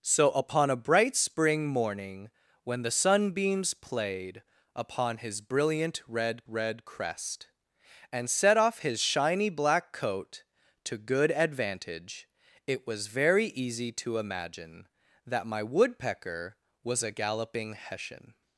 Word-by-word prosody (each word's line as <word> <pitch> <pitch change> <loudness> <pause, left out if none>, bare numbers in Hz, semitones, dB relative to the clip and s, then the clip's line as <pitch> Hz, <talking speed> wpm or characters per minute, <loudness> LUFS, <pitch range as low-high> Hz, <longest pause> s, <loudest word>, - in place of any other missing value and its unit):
So 145 - +6
upon 140 +1 +2
a - - +2
bright 215 - +5
spring 155 -1 +3
morning, 100 -5 -4 0.3
when 125 0 -4
the 115 -1 -3
sunbeams 195 - +3
played 95 -6 -6 0.3
upon 120 -2 -3
his 110 -2 -7
brilliant 155 +7 0
red 115 0 -3
red 110 0 -4
crest, - - -7 0.6
and 120 -1 -5
set 200 - +6
off 225 +1 +4
his 115 -9 -2
shiny 180 - +3
black 160 +1 +1
coat 95 -1 -6 0.4
to - - -5
good 130 +8 +2
advantage, 105 - -3 0.4
it 135 -1 -3
was 105 -2 -4
very 165 - +4
easy 120 -2 -5
to 115 0 -4
imagine 85 -5 -8 0.4
that - - -3
my 110 -1 -4
woodpecker 110 - -1 0.3
was 120 0 0
a 110 - -3
galloping 110 +1 -4
Hessian. 105 - -12
120 Hz, 125 wpm, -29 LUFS, 110-155 Hz, 0.6 s, So